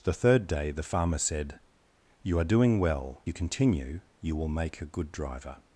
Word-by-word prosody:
The -, -, +1 dB
third 125 Hz, -5 st, +5 dB
day, 75 Hz, -2 st, -2 dB
the 80 Hz, +2 st, -7 dB
farmer 85 Hz, -3 st, 0 dB
said, 75 Hz, -3 st, -1 dB, 0.6 s
"You 85 Hz, -2 st, +1 dB
are 85 Hz, +5 st, +1 dB
doing 115 Hz, -2 st, +6 dB
well, 70 Hz, -7 st, -1 dB
you -, -, -4 dB
continue, 85 Hz, -, 0 dB, 0.2 s
you 80 Hz, -1 st, -4 dB
will 80 Hz, 0 st, -3 dB
make 80 Hz, +1 st, -4 dB
a -, -, -10 dB
good 85 Hz, -1 st, -6 dB
driver". 70 Hz, -6 st, -9 dB
80 Hz, 190 wpm, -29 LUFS, 75-90 Hz, 0.6 s, doing